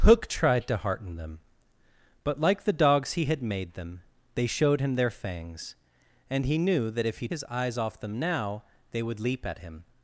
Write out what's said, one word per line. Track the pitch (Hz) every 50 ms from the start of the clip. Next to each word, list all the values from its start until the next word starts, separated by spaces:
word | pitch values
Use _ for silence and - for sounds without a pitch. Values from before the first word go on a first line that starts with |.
| -
Hook | 208 233 226 -
tried | - - - - 147 127 123 -
to | - 120
hearten | 95 - 101 95 - 107 92 85
them; | 82 80 78 78 80 _ _ _ _ _ _ _ _ _ _ _ _ _ _ _ _ _
but | 143 139 135
like | 156 175 208 - -
the | 220 180
dogs | 147 160 143 143 143 131 - -
he | 175 156
had | 131 160 139 127
made | 110 101 98 95 87 -
them | 92 85 85 90 90 - _ _ _ _ _ _
they | 127 123
showed | 117 - - 156 143 143 131
him | 139 139 131
their | 127 123 120
fangs, | - - - 101 90 85 82 82 82 80 - - - _ _ _ _ _ _ _ _ _ _ _
and | 131 135 135
he | 131 151
knew | 160 170 190 185 143 113 113
that | 113 117 110
if | 113 107 -
he | 120
his | 110 175 147 - -
eyes | 120 123 127 123 113 120
off | 113 110 - -
them | - 104 104 120
now | 151 175 175 139 110 101 104 107 - _ _ _ _ _
they | - 117
would | 117 117 117 101
leap | 107 123 131 - -
at | 98 82 -
him. | 82 85 80 80 82 _ _ _